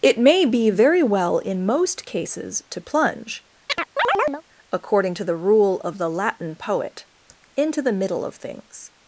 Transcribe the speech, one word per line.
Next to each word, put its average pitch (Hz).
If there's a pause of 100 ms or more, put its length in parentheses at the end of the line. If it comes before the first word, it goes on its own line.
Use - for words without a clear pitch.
It 262
may 311
be 226
very 285
well 185
in 185
most 302
cases -
to -
plunge, - (1300)
according 185
to 170
the 170
rule 196
of 175
the 170
Latin 170
poet, - (500)
into 302
the 262
middle 190
of -
things. - (180)